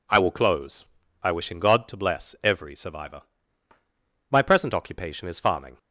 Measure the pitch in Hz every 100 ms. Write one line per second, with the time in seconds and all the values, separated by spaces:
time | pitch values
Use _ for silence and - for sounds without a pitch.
0 | _ 107 90 - 113 78 69 - - _
1 | _ _ 95 85 - 85 104 117 117 98
2 | 95 76 - - 107 95 76 67 90 78
3 | 76 73 _ _ _ _ _ _ _ _
4 | _ _ _ 135 135 190 143 90 - -
5 | 87 73 90 82 110 82 67 62 _